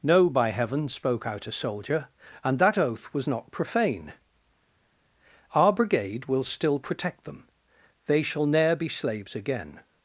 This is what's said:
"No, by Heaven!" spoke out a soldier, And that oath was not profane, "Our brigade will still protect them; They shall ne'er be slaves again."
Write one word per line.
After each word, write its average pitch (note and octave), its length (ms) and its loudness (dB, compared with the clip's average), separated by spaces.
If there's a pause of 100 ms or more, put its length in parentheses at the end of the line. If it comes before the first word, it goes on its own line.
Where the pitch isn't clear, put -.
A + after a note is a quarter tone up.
"No, F3 260 6
by A#2+ 200 2
Heaven!" B2 400 -2
spoke B2 380 -4
out G#2+ 220 -8
a G#2+ 40 -8
soldier, A#2+ 560 -4 (360)
And C3 160 0
that G3+ 180 4
oath B2+ 360 -2
was C#3 140 -2
not A#2+ 260 -4
profane, C3 640 -2 (1400)
"Our F3 180 8
brigade C3 540 0
will C3 180 0
still C#3+ 340 0
protect - 460 -6
them; - 240 -16 (580)
They D3+ 160 4
shall D3+ 240 -2
ne'er D#3+ 300 4
be D#3 120 -4
slaves G#2+ 480 -6
again." G2+ 440 -6 (240)